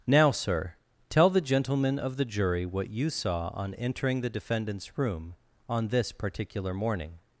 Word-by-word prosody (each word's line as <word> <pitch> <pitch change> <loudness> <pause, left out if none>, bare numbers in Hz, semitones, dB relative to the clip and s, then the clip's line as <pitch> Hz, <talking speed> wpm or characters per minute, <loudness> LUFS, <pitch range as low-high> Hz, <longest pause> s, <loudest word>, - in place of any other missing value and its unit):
Now, 145 +3 +8
Sir, 90 -7 -2 0.4
tell 165 +4 +8
the 190 0 +4
gentlemen 135 -1 +1
of 130 -1 -4
the 140 - +2
jury 95 -6 0
what 95 +5 -4
you 130 +9 -1
saw 85 - -2
on 100 -1 -6
entering 130 +1 -1
the 125 - -1
defendant's 110 -3 -4
room, 90 - -3 0.3
on 115 -2 -1
this 120 -1 +1
particular 100 -2 -5
morning. 90 -6 -3
110 Hz, 160 wpm, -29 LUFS, 95-130 Hz, 0.4 s, Now